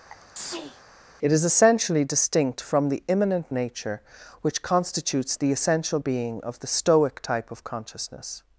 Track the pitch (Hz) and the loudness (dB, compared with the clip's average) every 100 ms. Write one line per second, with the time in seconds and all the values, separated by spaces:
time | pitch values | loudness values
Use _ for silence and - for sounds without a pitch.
0 | - - - - - 339 294 - - - | -20 -20 -18 -14 -10 -10 -12 -18 -20 -20
1 | - - 143 156 170 - 220 226 - 156 | -20 -4 2 2 4 6 6 6 2 0
2 | 139 139 - 170 135 - - 147 143 139 | 2 0 2 2 2 -2 -2 0 0 -2
3 | - 190 202 185 165 127 123 - 110 104 | 0 0 2 0 -2 -4 -4 -6 -8 -8
4 | _ - - - 156 - - 180 175 - | _ -20 -20 -4 -4 -4 0 0 0 -4
5 | - 139 123 - 139 135 - 160 160 156 | -2 -2 -2 0 0 2 2 0 0 -2
6 | 139 127 117 113 117 120 - - - 160 | -2 -2 -4 -6 -8 -10 -6 0 4 6
7 | 143 - - 117 - 117 - 117 110 90 | 4 -2 -4 -4 -4 -14 -10 -10 -10 -14
8 | - - - - _ | -12 -12 -14 -16 _